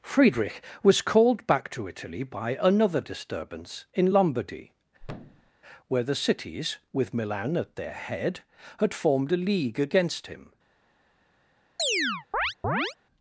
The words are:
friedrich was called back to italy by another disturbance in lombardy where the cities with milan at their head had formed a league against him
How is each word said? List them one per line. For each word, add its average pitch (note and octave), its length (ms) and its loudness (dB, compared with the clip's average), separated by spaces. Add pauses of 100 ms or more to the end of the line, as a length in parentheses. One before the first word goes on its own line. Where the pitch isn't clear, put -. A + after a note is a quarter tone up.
friedrich B2 600 2 (200)
was G3 200 6
called A3+ 440 4
back C#3 240 2
to G#2 180 -8
italy F2 360 -8
by A#2+ 380 -6
another F#3 400 4
disturbance - 920 -10
in F#3 200 2
lombardy C3+ 640 0 (1120)
where B2 160 0
the C3+ 120 -2
cities - 640 -4 (140)
with C3 220 -2
milan G#2+ 420 -4
at C#3 200 -4
their E2 180 -8
head B2+ 480 -6 (380)
had G#3 140 2
formed C#3 380 0
a F3 60 2
league F3 420 -2
against E3 480 0
him D2+ 260 -18 (2750)